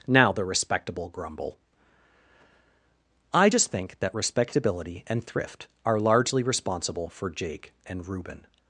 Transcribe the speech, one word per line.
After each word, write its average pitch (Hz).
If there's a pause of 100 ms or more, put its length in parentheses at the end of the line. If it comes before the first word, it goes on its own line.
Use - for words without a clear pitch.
Now 127
the 95
respectable 90
grumble. 78 (1800)
I 190
just 226
think 92
that 98
respectability 104
and 113
thrift - (160)
are 110
largely 120
responsible 87
for 95
Jake 80 (120)
and 90
Reuben." 87 (240)